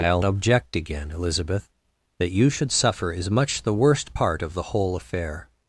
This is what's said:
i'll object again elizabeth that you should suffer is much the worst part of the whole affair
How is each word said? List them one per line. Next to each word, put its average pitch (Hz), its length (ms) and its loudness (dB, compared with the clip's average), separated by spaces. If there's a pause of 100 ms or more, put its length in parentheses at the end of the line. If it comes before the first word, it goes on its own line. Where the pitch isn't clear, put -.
i'll 87 200 4
object 98 520 2
again 76 360 -6
elizabeth 85 580 -4 (480)
that 87 140 -2
you 113 180 4
should 139 220 -2
suffer 92 400 0
is 90 180 -4
much 127 320 0
the 107 120 0
worst 139 420 2
part 87 280 0
of 85 120 -6
the 90 180 -4
whole 95 240 0
affair 85 540 -6 (200)